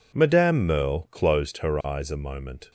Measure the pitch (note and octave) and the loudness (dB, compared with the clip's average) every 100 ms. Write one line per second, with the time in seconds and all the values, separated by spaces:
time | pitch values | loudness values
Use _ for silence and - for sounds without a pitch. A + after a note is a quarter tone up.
0 | _ C3 D#3 E3+ F3 D#3+ F2 D2+ C#2 D2+ | _ 2 4 6 4 2 2 0 0 -2
1 | - - E2+ D2+ C#2+ - D#2+ D2+ C#2+ C#2+ | -6 0 2 2 0 -6 -4 -2 -4 -6
2 | C#2+ D2 C#2 C2+ C2 B1+ - | -6 -8 -8 -10 -12 -14 -16